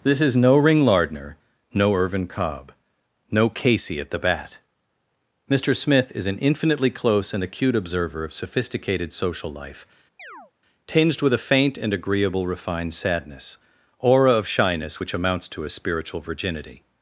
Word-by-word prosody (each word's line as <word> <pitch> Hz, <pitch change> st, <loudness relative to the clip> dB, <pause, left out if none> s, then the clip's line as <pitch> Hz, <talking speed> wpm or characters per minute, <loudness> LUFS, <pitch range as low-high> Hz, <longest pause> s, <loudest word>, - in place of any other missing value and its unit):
This 140 Hz, +1 st, +3 dB
is 140 Hz, -5 st, +3 dB
no 125 Hz, +2 st, +7 dB
Ring 155 Hz, 0 st, +6 dB
Lardner, 75 Hz, -, +1 dB, 0.4 s
no 100 Hz, 0 st, +3 dB
Irvin 95 Hz, 0 st, -1 dB
Cobb, 75 Hz, -8 st, -6 dB, 0.6 s
no 110 Hz, +2 st, +3 dB
Casey 115 Hz, -1 st, 0 dB
at -, -, -8 dB
the -, -, -4 dB
bat. -, -, -2 dB, 0.9 s
Mister 135 Hz, 0 st, +2 dB
Smith 135 Hz, -3 st, +3 dB
is -, -, -5 dB
an 100 Hz, 0 st, -3 dB
infinitely 150 Hz, -2 st, +2 dB
close 105 Hz, -3 st, 0 dB
and 95 Hz, -, -3 dB
acute 120 Hz, +8 st, -1 dB
observer 85 Hz, -5 st, -3 dB
of 80 Hz, 0 st, -9 dB
sophisticated 90 Hz, 0 st, -4 dB
social 85 Hz, -3 st, -4 dB
life, 70 Hz, -1 st, -15 dB, 1.0 s
tinged 160 Hz, -2 st, +2 dB
with 140 Hz, -3 st, +3 dB
a 120 Hz, -, 0 dB
faint 135 Hz, 0 st, +3 dB
and 110 Hz, -2 st, -3 dB
agreeable 100 Hz, -1 st, -1 dB
refined 85 Hz, -2 st, -5 dB
sadness, 80 Hz, -7 st, -3 dB, 0.4 s
aura 130 Hz, +1 st, +6 dB
of 110 Hz, -5 st, +2 dB
shyness 80 Hz, -3 st, 0 dB
which -, -, -6 dB
amounts 90 Hz, 0 st, -2 dB
to -, -, -9 dB
a -, -, -5 dB
spiritual 80 Hz, -2 st, -4 dB
virginity. 80 Hz, -7 st, -7 dB
100 Hz, 150 wpm, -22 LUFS, 85-130 Hz, 1.0 s, no